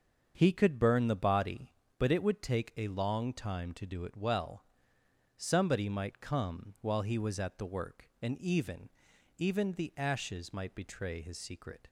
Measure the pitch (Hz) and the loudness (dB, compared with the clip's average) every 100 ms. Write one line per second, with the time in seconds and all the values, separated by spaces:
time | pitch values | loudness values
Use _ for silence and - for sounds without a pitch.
0 | _ _ _ - 175 185 202 127 117 120 | _ _ _ 4 4 6 2 6 6 6
1 | 117 98 101 98 95 - 127 _ _ _ | 4 4 4 4 2 -6 -12 _ _ _
2 | 127 170 202 208 - 120 113 - 107 95 | 2 4 2 0 0 0 0 -6 -4 0
3 | 98 110 120 127 113 92 87 85 95 90 | 0 0 -2 -4 -4 -4 -4 -6 -6 -6
4 | 87 101 107 110 82 - _ _ _ _ | -6 -4 0 0 -2 -12 _ _ _ _
5 | _ _ _ _ - 170 190 120 104 101 | _ _ _ _ 0 2 4 2 0 -2
6 | 101 - - 143 95 85 107 - 110 107 | -2 -6 -4 -2 -2 -6 -12 -6 0 0
7 | 104 117 107 95 92 - 92 92 87 - | 0 0 0 -2 -4 -4 -6 -4 -6 -10
8 | - _ 117 135 180 180 - 90 98 _ | -20 _ -4 -2 2 0 0 -8 -14 _
9 | _ _ _ - 175 190 196 175 165 - | _ _ _ -2 0 0 -2 -2 -6 -2
10 | 139 135 - 90 87 98 95 - 92 - | -2 -2 -4 -8 -6 -6 -6 -8 -12 -6
11 | 95 82 82 82 - 92 - 92 - | -6 -4 -8 -10 -10 -10 -12 -14 -18